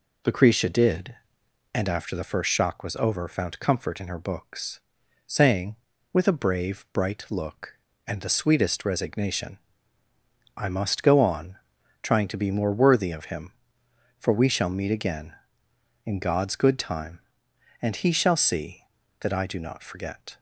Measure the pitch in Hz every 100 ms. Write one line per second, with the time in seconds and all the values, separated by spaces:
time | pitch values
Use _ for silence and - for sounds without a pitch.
0 | _ _ - - 123 - 92 101 120 85
1 | 92 - _ _ _ _ _ - 98 87
2 | - 85 85 95 85 - 90 - 85 -
3 | 113 98 87 - 90 - - 127 - 85
4 | 90 87 95 87 _ - - - _ _
5 | _ _ - - 143 95 95 110 _ _
6 | _ - 190 160 95 90 90 98 - -
7 | 95 107 - 98 78 - - _ _ _
8 | - 101 110 - 151 156 95 - 104 90
9 | 85 110 101 - - 98 _ _ _ _
10 | _ _ _ _ _ - 101 95 101 -
11 | 147 143 104 80 82 95 _ _ _ _
12 | - 110 101 98 101 101 104 104 135 123
13 | 90 80 - 85 85 _ _ _ _ _
14 | _ _ - 107 127 - 90 92 98 107
15 | 101 78 80 - _ _ _ _ _ _
16 | - 98 90 87 98 - 135 135 - 82
17 | 78 87 _ _ _ _ _ _ 117 107
18 | 175 160 - 165 - 82 78 - _ _
19 | _ _ 101 95 95 92 80 - - 95
20 | 80 - - -